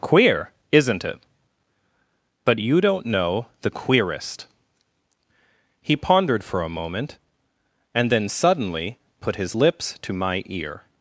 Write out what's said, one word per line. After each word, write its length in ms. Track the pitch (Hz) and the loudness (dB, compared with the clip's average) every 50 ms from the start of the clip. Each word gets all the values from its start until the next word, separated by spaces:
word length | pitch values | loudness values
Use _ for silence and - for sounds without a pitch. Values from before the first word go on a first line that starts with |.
"Queer, 500 | - - 160 180 247 214 101 76 - - _ _ _ _ | 2 4 4 6 6 6 2 0 -4 -10 _ _ _ _
isn't 320 | - 151 139 123 104 90 - | 4 4 4 4 -2 -4 -4
it? 160 | - - - _ _ _ _ _ _ _ _ _ _ _ _ _ _ _ _ _ _ _ _ _ _ _ _ _ | -8 -10 -10 _ _ _ _ _ _ _ _ _ _ _ _ _ _ _ _ _ _ _ _ _ _ _ _ _
But 140 | 127 117 113 | 0 2 2
you 220 | 107 113 143 175 | 2 2 2 2
don't 260 | 202 202 196 - - | 2 2 0 -2 -4
know 400 | 117 107 95 90 85 92 110 120 _ _ _ | -2 0 0 0 0 -2 -2 -6 _ _ _
the 80 | - 104 | -6 -6
queerest..." 760 | - - - - 131 123 101 87 76 69 - - - - - _ _ _ _ _ _ _ _ _ _ _ _ _ _ _ _ _ _ _ _ _ _ _ _ _ _ _ | -6 -4 0 2 4 4 4 0 -4 -8 -10 -14 -14 -16 -18 _ _ _ _ _ _ _ _ _ _ _ _ _ _ _ _ _ _ _ _ _ _ _ _ _ _ _
He 160 | _ - 151 | _ -2 -2
pondered 460 | 143 - - 180 190 190 160 120 104 | -2 2 2 4 4 4 2 0 -2
for 200 | - - - 92 | -2 -4 -4 -4
a 60 | 85 80 | -4 -4
moment, 500 | 85 82 82 82 85 104 143 147 - _ _ _ _ _ _ _ _ _ _ _ _ _ _ _ _ | -6 -6 -6 -6 -6 -6 -6 -8 -12 _ _ _ _ _ _ _ _ _ _ _ _ _ _ _ _
and 160 | 120 120 117 | -2 0 2
then 200 | 120 110 104 98 | 2 0 0 -2
suddenly 720 | - - - 170 190 165 113 92 85 82 82 101 117 _ _ _ _ _ | -2 0 2 2 2 2 -2 -4 -4 -4 -6 -8 -10 _ _ _ _ _
put 160 | - 117 101 | -6 -6 -4
his 200 | - 95 85 - | -4 -6 -6 0
lips 440 | 113 135 165 - - - - - - | 2 2 2 2 0 -12 -12 -12 -12
to 100 | - - | -10 -8
my 300 | 98 92 95 92 92 95 - | -6 -4 -2 -2 -2 -4 -6
ear. 400 | - 92 90 78 76 73 - _ _ _ _ | -6 -8 -8 -8 -8 -10 -14 _ _ _ _